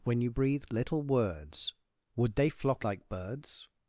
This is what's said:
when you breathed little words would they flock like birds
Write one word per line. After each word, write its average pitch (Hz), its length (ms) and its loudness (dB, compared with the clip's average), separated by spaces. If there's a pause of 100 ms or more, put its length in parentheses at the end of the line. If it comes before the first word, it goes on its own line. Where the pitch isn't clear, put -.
when 120 160 2
you 120 120 2
breathed 135 420 0
little 139 300 0
words 98 720 0 (400)
would 113 200 2
they 143 140 4
flock 135 380 0
like 101 260 -2
birds 101 640 -8 (180)